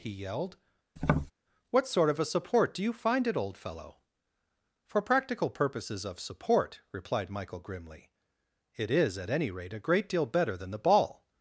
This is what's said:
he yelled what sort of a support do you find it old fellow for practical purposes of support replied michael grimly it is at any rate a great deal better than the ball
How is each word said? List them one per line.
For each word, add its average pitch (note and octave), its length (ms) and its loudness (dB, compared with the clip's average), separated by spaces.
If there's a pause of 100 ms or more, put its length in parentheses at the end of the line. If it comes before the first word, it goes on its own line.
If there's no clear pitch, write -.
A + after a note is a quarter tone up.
he - 80 -8
yelled G2+ 480 -6 (1120)
what C4 160 4
sort D#3 240 4
of D3 80 0
a D#3+ 60 2
support - 500 2
do F#3 80 -4
you A3+ 100 -2
find A#3+ 360 0
it F#3 80 -2
old G2 200 -4
fellow D#2+ 420 -12 (840)
for - 160 0
practical B3 480 0
purposes A2 560 -2
of F#2 140 -8
support - 640 0 (100)
replied G2 400 -4
michael F#2+ 300 -8
grimly E2+ 500 -12 (640)
it G#2+ 160 -4
is C3 260 2
at F#2+ 140 -6
any C#3 180 0
rate F2+ 240 -8
a A2 140 -10
great G3 220 2
deal D#3+ 180 0
better A#2+ 300 0
than F#2 140 -8
the G#2+ 140 -8
ball F3+ 400 2 (160)